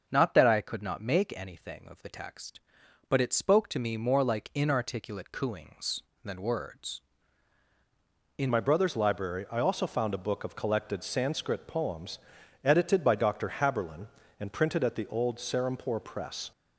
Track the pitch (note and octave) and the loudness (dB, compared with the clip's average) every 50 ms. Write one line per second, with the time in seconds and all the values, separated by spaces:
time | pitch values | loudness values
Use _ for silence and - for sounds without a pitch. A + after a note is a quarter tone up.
0 | _ _ C#3 C#3 E3 E3+ _ E3 C3+ A#2+ A2 G#2+ - - - G2+ G#2 G2 E2+ - | _ _ 4 4 4 6 _ 8 8 8 6 4 2 -2 -8 -6 -6 -6 -6 -6
1 | - A#2 C3+ F3+ G#3 - - F#2 F#2+ F#2+ F2 E2 _ F#2 D#2 - F2+ F2+ E2 _ | -2 0 2 2 0 0 -6 -10 -10 -10 -12 -12 _ -12 -12 -12 -14 -18 -18 _
2 | - F2+ - - G#2+ F#2+ _ - - - _ - _ _ _ _ - - _ _ | -16 -14 -12 -12 -12 -12 _ -14 -16 -16 _ -20 _ _ _ _ -20 -20 _ _
3 | _ _ - B2+ B2+ - - - - - G3 A3 G#3+ - - C3 A#2+ A#2 A2+ A2 | _ _ 2 2 2 0 -2 -2 4 6 6 6 4 2 -6 -4 -2 -2 -4 -2
4 | A2+ A#2+ C3 C#3 C3+ B2 A2+ G#2+ _ - _ C#3+ D3 D3+ C#3+ B2 A#2 - - A#2 | 0 2 2 4 4 2 0 -2 _ -6 _ -2 0 2 2 0 -2 -4 -8 -8
5 | - - G#2+ G2 F2+ - - - C#3 B2+ G#2 E2+ D2+ C#2+ - _ - - - - | -8 -6 -10 -10 -10 -10 -6 -4 -4 -4 -4 -8 -12 -18 -18 _ -8 -6 -6 -6
6 | _ _ _ _ _ G#2 F#2 F2+ F#2+ A2+ A#2+ F#2+ C#2+ - - _ - - - - | _ _ _ _ _ -10 -8 -4 -2 -2 -2 -2 -4 -8 -14 _ -12 -12 -12 -12
7 | _ _ _ _ _ _ _ _ _ _ _ _ _ _ _ _ _ _ _ _ | _ _ _ _ _ _ _ _ _ _ _ _ _ _ _ _ _ _ _ _
8 | _ _ _ _ _ _ _ - C#3 B2+ A#2+ A#2 G2+ C3+ D3+ F3 F#3+ F3+ - A2+ | _ _ _ _ _ _ _ -4 0 2 2 2 4 4 4 4 4 0 2 2
9 | G#2 G#2 G2+ G2 G2 F2+ F2 F#2 G#2 - A#2 A#2 B2+ F3 F#3+ - - - - C3 | 2 2 2 2 -2 -4 -4 -6 -6 -4 -2 0 0 0 2 0 -4 -2 0 0
10 | A2+ G#2+ G2 F#2+ F#2 G#2 G2+ - - F#2+ - - - G#2 G#2+ G#2+ - - G2+ F2+ | 0 0 -2 -2 -2 -2 -2 -2 -4 -10 -8 -4 0 0 0 0 0 -2 -6 -6
11 | - - - C#3 B2 C#3 D#3 - - - A#2 G2 - - - E3 D#3+ A2+ E2+ D#2+ | -6 -4 -2 -2 0 0 -2 -4 -2 -4 -4 -4 -4 -6 -4 -2 -2 -2 -4 -6
12 | E2+ - - - - - - - - - _ _ - C3 D3+ E3+ F3 - G3 F#3 | -10 -12 -12 -14 -16 -20 -20 -20 -20 -20 _ _ 2 4 4 4 4 2 0 4
13 | D3 B2+ A2 G#2 A#2 G#2+ G#2 - A2 F#2 - - C#3+ C#3 B2+ A2+ F#2 D#2+ D#2 D#2+ | 4 4 4 4 2 0 0 0 -6 -6 -2 0 0 2 2 0 -4 -4 -8 -12
14 | G#2 A2+ _ - - - _ _ G#2 G2+ - - D#3 D#3 - E3 C3+ A#2+ - - | -14 -16 _ -20 -20 -20 _ _ -10 -10 0 0 0 2 2 0 0 0 0 -2
15 | G#2 - - A2+ B2 B2 A#2 - - - - B2+ B2+ C3 C3 - - C3+ A#2 G#2+ | -6 -4 -2 -2 -2 -2 -4 -6 -6 -4 -2 -2 -2 -2 -4 -4 -4 -4 -4 -4
16 | - - - - E2 - - - - - _ _ _ _ _ | -6 -6 -8 -8 -8 -8 -8 -10 -12 -12 _ _ _ _ _